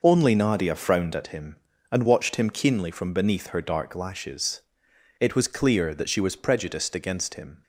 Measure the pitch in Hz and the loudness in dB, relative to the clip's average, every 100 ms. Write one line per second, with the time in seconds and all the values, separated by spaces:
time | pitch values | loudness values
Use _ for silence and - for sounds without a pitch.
0 | 170 175 143 107 107 104 90 78 - 90 | 6 6 6 4 2 2 0 -2 2 2
1 | 85 80 - 78 76 78 _ _ _ 127 | 2 -4 -8 -12 -12 -16 _ _ _ 0
2 | 117 120 - - 110 - 143 113 87 - | 4 2 2 -2 -2 0 0 0 -4 -6
3 | 92 90 101 95 - 85 78 80 - 90 | -4 0 0 0 -2 -6 -4 -4 -4 -8
4 | 92 95 - 69 - - _ _ _ _ | -8 -8 -12 -6 -6 -6 _ _ _ _
5 | _ _ 120 131 120 - 135 107 82 76 | _ _ 0 2 -2 2 4 4 2 -4
6 | - - 95 - - 127 87 78 - 90 | -4 0 0 0 0 0 0 -6 -6 -6
7 | 95 92 - - 73 69 | -4 -4 -6 -10 -16 -18